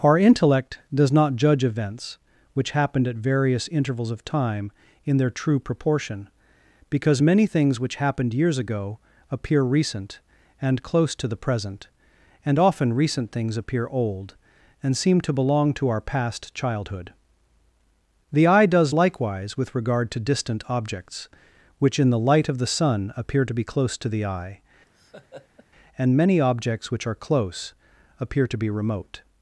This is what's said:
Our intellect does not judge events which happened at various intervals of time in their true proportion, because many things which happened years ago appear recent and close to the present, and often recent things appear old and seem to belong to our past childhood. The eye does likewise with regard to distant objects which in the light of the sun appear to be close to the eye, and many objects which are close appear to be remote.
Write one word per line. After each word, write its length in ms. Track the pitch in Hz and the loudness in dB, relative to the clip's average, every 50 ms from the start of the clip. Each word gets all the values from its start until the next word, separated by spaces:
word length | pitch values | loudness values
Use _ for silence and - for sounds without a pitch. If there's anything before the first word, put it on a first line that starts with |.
| - | 6
Our 140 | 147 151 | 4 4
intellect 600 | 170 196 226 240 - 175 147 135 131 127 _ - - _ _ 143 | 8 8 6 6 8 6 4 4 4 0 _ -18 -20 _ _ 2
does 180 | 135 147 131 | 2 4 6
not 240 | 135 156 151 147 131 | 6 4 4 4 2
judge 280 | 113 143 151 151 135 127 | 2 4 4 4 4 2
events 540 | 123 107 117 107 98 107 123 - - - _ _ _ _ _ _ _ _ | -2 -2 -2 -6 -6 -8 -12 -14 -16 -18 _ _ _ _ _ _ _ _
which 180 | 135 127 - | -4 -4 -2
happened 360 | - 147 147 - - 135 127 | 0 -2 -2 0 0 0 0
at 80 | 127 120 | 0 -2
various 500 | 113 107 135 135 135 135 131 127 117 - - | -4 -2 0 0 2 2 2 0 0 -4 -4
intervals 420 | 170 151 131 139 127 117 117 113 | -2 -2 -2 -2 -4 -4 -4 -6
of 140 | 117 110 _ | -6 -8 _
time 460 | - - 151 127 117 107 104 101 101 _ _ _ _ _ _ _ | -4 -2 -2 -2 -2 -2 -4 -6 -8 _ _ _ _ _ _ _
in 120 | 147 143 | 0 2
their 120 | 135 131 123 | 2 2 0
true 280 | - - - 160 147 | -2 -4 0 0 0
proportion, 680 | 131 - - 123 _ - 156 151 143 - - 110 98 101 _ _ _ _ _ _ _ _ _ _ _ _ _ | 0 0 -6 -10 _ 0 0 0 0 -2 -6 -10 -12 -12 _ _ _ _ _ _ _ _ _ _ _ _ _
because 340 | - 135 - 156 147 127 | -4 0 2 2 4 4
many 240 | 147 160 185 208 | 4 4 6 4
things 380 | 220 - - 165 147 139 131 110 | 2 2 2 2 2 2 2 0
which 160 | 127 127 - | -4 -6 -4
happened 360 | - 143 139 135 - 131 120 | -2 -2 -2 -2 -2 -2 -2
years 240 | 110 131 165 175 151 | 0 0 0 0 0
ago 420 | 131 117 101 113 101 98 101 107 - _ _ _ _ _ _ | -2 -4 -4 -4 -6 -6 -8 -10 -14 _ _ _ _ _ _
appear 320 | 147 127 - - 156 143 | -10 -10 -2 0 2 2
recent 580 | 135 123 131 151 156 - - 104 98 - - - _ _ _ _ _ _ _ _ | 2 2 2 0 0 -2 -6 -10 -12 -12 -16 -20 _ _ _ _ _ _ _ _
and 200 | 135 135 131 127 | -2 -2 -2 -2
close 320 | - - - 170 165 143 - | -2 0 0 2 2 0 -2
to 100 | - - | -6 -6
the 100 | 117 110 | -6 -6
present, 520 | - - - 127 113 101 101 95 - - _ _ _ _ _ _ _ _ _ _ _ _ | -4 -4 -4 -2 -2 -4 -8 -12 -14 -18 _ _ _ _ _ _ _ _ _ _ _ _
and 120 | 147 139 | 0 2
often 360 | 151 180 196 - - 139 120 | 4 4 2 2 2 0 0
recent 400 | 117 127 156 156 - - 120 - | 2 2 0 0 0 -4 -6 -6
things 240 | - 120 113 113 107 | -6 -4 -4 -4 -4
appear 320 | 117 110 - 131 120 117 - | -6 -6 -4 -4 -4 -4 -4
old 460 | 135 131 120 107 98 95 98 98 _ _ _ _ _ _ _ _ _ _ | -2 -2 -2 -2 -4 -6 -10 -14 _ _ _ _ _ _ _ _ _ _
and 160 | - 135 131 | -4 -2 -2
seem 240 | - - 185 180 180 | 0 2 4 2 4
to 100 | 165 - | 2 0
belong 400 | 143 135 131 131 143 147 147 147 | -2 0 0 2 2 2 2 0
to 160 | 139 - 139 123 | 0 0 0 0
our 120 | 113 107 | 0 -2
past 540 | - - - 135 120 117 - - - - _ | -4 -4 -4 -4 -4 -4 -6 -10 -16 -14 _
childhood. 560 | - - 127 113 104 101 - 104 92 87 - _ _ _ _ _ _ _ _ _ _ _ _ _ _ _ _ _ _ _ _ _ _ _ _ | -6 -4 -4 -4 -4 -6 -8 -10 -12 -12 -16 _ _ _ _ _ _ _ _ _ _ _ _ _ _ _ _ _ _ _ _ _ _ _ _
The 160 | 147 147 160 | 2 2 4
eye 200 | 170 185 208 214 | 6 6 6 6
does 280 | 185 180 175 165 139 | 6 4 4 2 4
likewise 640 | 143 151 180 185 - - 127 104 98 95 95 104 - | 4 2 2 2 2 -2 -4 -4 -4 -6 -8 -8 -4
with 180 | - 127 - - | -6 -6 -4 -4
regard 360 | 127 113 123 120 120 120 110 | -4 -2 0 0 0 -2 -2
to 100 | - 123 | -4 -6
distant 440 | 107 135 143 - - - 113 107 - - | -2 -2 -2 -2 -2 -4 -6 -6 -4 -4
objects 600 | 123 120 110 110 - 92 - _ - - - _ - _ _ _ _ _ _ _ _ _ | -4 -4 -4 -6 -10 -12 -12 _ -18 -18 -18 _ -20 _ _ _ _ _ _ _ _ _
which 200 | 139 135 - - | 0 2 2 4
in 120 | 135 127 | 2 4
the 80 | 120 113 | 4 2
light 300 | 113 131 147 156 151 - | 2 4 4 4 2 0
of 100 | 139 123 | -2 -2
the 80 | 127 | -4
sun 460 | - - - 170 147 117 101 98 101 - | -4 0 0 0 2 2 0 -2 -6 -8
appear 280 | - 110 - - 139 127 | -10 -8 -2 0 0 0
to 100 | 113 120 | 0 -2
be 100 | 120 110 | -4 -4
close 320 | - - 147 131 120 - - | -2 -2 -2 -2 -2 -4 -6
to 100 | - 120 | -6 -4
the 160 | 107 107 104 | -4 -2 -4
eye, 360 | 98 95 90 87 92 98 _ _ _ _ _ _ _ _ _ _ _ - - _ _ - - _ _ _ - _ _ _ _ _ _ _ | -4 -4 -6 -8 -10 -14 _ _ _ _ _ _ _ _ _ _ _ -20 -20 _ _ -20 -20 _ _ _ -20 _ _ _ _ _ _ _
and 200 | - 131 127 127 | -2 0 2 4
many 240 | 143 165 196 190 170 | 4 4 4 4 4
objects 500 | 139 127 123 120 - 123 113 110 - - | 2 2 0 0 -2 -4 -6 -6 -6 -8
which 160 | 135 - - | -6 -6 -4
are 80 | 117 107 | -6 -8
close 580 | _ - - 156 135 107 90 - - - - _ _ _ _ _ _ _ _ _ _ | _ -2 0 0 0 0 -2 -6 -12 -14 -16 _ _ _ _ _ _ _ _ _ _
appear 280 | 127 - - 143 131 | -10 -4 -2 -2 -2
to 100 | 120 - | -2 -2
be 120 | 110 110 107 | -4 -4 -4
remote. 540 | 104 107 104 113 107 95 - _ - - _ _ _ _ | -4 -4 -4 -4 -4 -6 -8 _ -20 -20 _ _ _ _